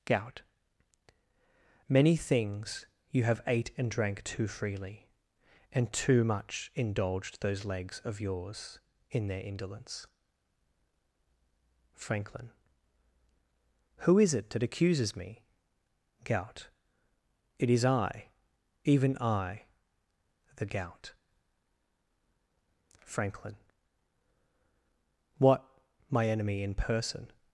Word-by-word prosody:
GOUT. - - 0 1.5
Many 145 +5 +7
things; 110 -8 -1 0.2
you 130 -2 +2
have 115 -1 +2
ate 120 -2 +1
and 125 -4 -1
drank 105 -2 -2
too 110 0 -3
freely, 100 0 -7 0.6
and 120 -4 0
too 125 -1 +5
much 110 -3 -3
indulged 95 -6 -2
those 100 0 -2
legs 95 -1 -6
of 110 -3 -7
yours 95 +1 -7 0.3
in 110 -5 -2
their 95 0 -5
indolence. 100 +3 -10 1.9
FRANKLIN. 115 +3 -7 1.5
Who 175 +3 +8
is 210 -9 +7
it 105 -3 -2
that 120 +1 -1
accuses 125 - +2
me? 110 +5 -13 0.8
GOUT. - - -4 0.9
It 130 - +1
is 120 0 +5
I, 130 -2 +1 0.6
even 135 -2 +5
I, 105 -3 -1 0.9
the - - -5
Gout. - - -8 1.9
FRANKLIN. 105 +1 -6 1.8
What! 135 0 +7 0.5
my 115 -2 +3
enemy 105 -2 -1
in 100 0 -4
person? 115 +3 -3
110 Hz, 90 wpm, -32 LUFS, 100-125 Hz, 1.9 s, Who